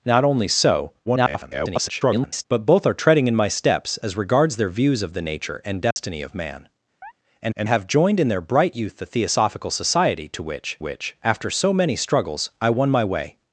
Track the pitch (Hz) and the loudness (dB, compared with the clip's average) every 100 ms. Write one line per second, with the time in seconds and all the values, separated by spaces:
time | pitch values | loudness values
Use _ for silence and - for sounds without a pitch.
0 | 120 120 143 135 95 - 147 78 76 _ | 4 4 4 2 0 2 2 2 -2 _
1 | 110 127 123 - 71 71 - 87 - - | -2 2 0 -2 -10 -8 -4 -4 -4 0
2 | 131 110 135 - - 120 110 185 135 101 | 2 2 -2 -6 -2 0 4 4 4 2
3 | - 156 123 113 101 - 147 92 - - | 4 4 4 2 0 0 0 0 -2 -6
4 | 113 92 95 127 160 110 98 92 139 123 | -6 -4 2 2 2 0 -2 2 0 0
5 | 92 87 82 78 - 73 - 98 117 - | -4 -4 -4 -6 -8 -8 -6 -2 -2 -2
6 | - 78 71 92 76 69 - _ _ _ | -6 -8 -8 -8 -8 -10 -18 _ _ _
7 | - _ _ _ 113 - 107 117 92 143 | -20 _ _ _ -8 -4 0 0 2 2
8 | 185 208 139 95 85 131 180 120 104 - | 2 2 0 0 0 2 2 -2 -8 -8
9 | - 120 98 - 107 - 92 - 82 170 | -6 -2 0 2 0 -2 -8 -4 0 2
10 | 170 82 78 - 78 69 - - 76 65 | 2 0 -8 -10 -8 -8 -8 -8 -8 -8
11 | - _ 113 110 104 - 190 190 175 117 | -12 _ -2 -2 -2 -2 0 2 0 -2
12 | - 143 85 76 - _ 117 120 139 131 | 0 0 0 -6 -8 _ 0 2 2 2
13 | 104 87 73 _ _ | 2 -2 -4 _ _